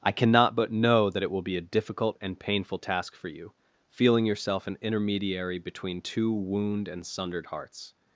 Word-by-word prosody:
I 100 Hz, -, +4 dB
cannot 120 Hz, +2 st, +6 dB
but 115 Hz, 0 st, +1 dB
know 110 Hz, -1 st, +5 dB
that 100 Hz, 0 st, -3 dB
it -, -, 0 dB
will 95 Hz, -1 st, -3 dB
be 95 Hz, 0 st, -3 dB
a -, -, -4 dB
difficult 110 Hz, +5 st, -2 dB
and 95 Hz, -2 st, -7 dB
painful 100 Hz, -2 st, -2 dB
task -, -, -3 dB
for -, -, -11 dB
you, -, -, -14 dB, 0.4 s
feeling 115 Hz, -2 st, +5 dB
yourself 100 Hz, -2 st, -1 dB
an 100 Hz, -1 st, -7 dB
intermediary 100 Hz, -4 st, -2 dB
between 90 Hz, +1 st, -8 dB
two 115 Hz, +3 st, -1 dB
wound 105 Hz, 0 st, -2 dB
and 90 Hz, -1 st, -10 dB
sundered 90 Hz, -2 st, -6 dB
hearts. -, -, -11 dB
100 Hz, 185 wpm, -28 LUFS, 95-110 Hz, 0.4 s, cannot